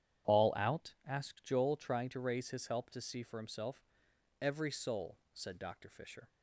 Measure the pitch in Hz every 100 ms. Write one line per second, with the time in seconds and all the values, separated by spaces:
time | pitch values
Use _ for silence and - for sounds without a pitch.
0 | _ _ - 104 107 - 107 160 - -
1 | - 139 - - - 131 135 147 - 120
2 | 127 131 127 123 123 127 - 120 - 131
3 | - 127 117 113 110 - 110 - _ _
4 | _ _ _ _ 143 147 151 - - 107
5 | 85 - _ - 104 90 92 - - -
6 | - - 120 _